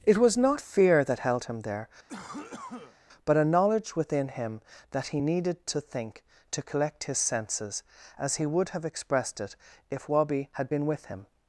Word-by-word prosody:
It 215 -1 +7
was 240 -1 +7
not 265 +4 +4
fear 180 - +6
that 130 -4 -1
held 125 -1 0
him 115 -2 -7
there, 105 +1 -6 1.4
but 150 - +4
a 155 - +6
knowledge 200 +7 +3
within 150 -4 0
him 115 -4 -7 0.3
that 135 -1 -3
he 150 - -2
needed 175 +3 -1
to 150 - -1
think, 120 -7 -9 0.3
to - - -2
collect 150 +1 -3
his 140 -4 -1
senses 105 -2 -1 0.4
as 140 0 0
he 155 - -1
would 175 +5 +1
have 180 -3 -7
expressed 135 -7 -2
it 100 -2 -8 0.3
if 135 +1 -8
Wabi 150 -2 +1
had 135 -1 -4
been 145 +1 -1
with 155 -2 -2
him. 95 +1 -12
145 Hz, 180 wpm, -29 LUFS, 125-165 Hz, 1.4 s, It